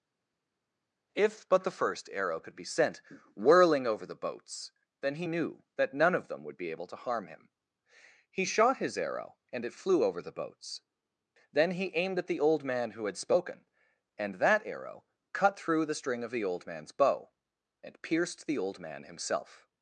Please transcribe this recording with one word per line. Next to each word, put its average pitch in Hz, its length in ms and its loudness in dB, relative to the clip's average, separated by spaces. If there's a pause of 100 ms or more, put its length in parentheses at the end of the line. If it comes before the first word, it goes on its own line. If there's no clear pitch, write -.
(1160)
If 208 360 2
but 185 160 6
the 185 80 -2
first - 400 -2
arrow 87 280 -2
could - 160 -16
be 90 100 -14
sent 127 360 0 (320)
whirling 147 540 6
over 98 180 -2
the 80 100 -12
boats, - 560 -10 (300)
then 139 140 -2
he 170 120 -4
knew 165 380 -4 (140)
that 135 160 0
none 160 220 4
of 113 140 -4
them 73 140 -10
would 76 140 -12
be 85 140 -6
able 82 160 -8
to - 100 -14
harm 113 300 -4
him. - 220 -20 (800)
He 190 140 -2
shot 226 340 4
his 127 180 -4
arrow, 62 380 -4 (180)
and 120 120 -6
it 117 80 -8
flew 180 300 2
over 87 200 0
the 78 100 -12
boats. - 480 -10 (720)
Then 165 200 2
he 180 220 -6
aimed 185 240 0
at 175 80 -6
the 175 140 -2
old 151 220 2
man 123 280 -2
who 110 140 -8
had 98 120 -4
spoken, - 500 0 (500)
and 104 180 -6
that 180 300 2
arrow 65 400 -10 (280)
cut 196 260 2
through 160 260 2
the 147 100 -4
string 120 300 -4
of 113 80 -8
the 117 120 -2
old 90 220 -2
man's 80 260 -10
bow, 120 380 2 (540)
and - 180 -18
pierced - 460 -4
the 151 100 -2
old 95 220 -4
man 76 240 -12
himself. - 640 -6 (140)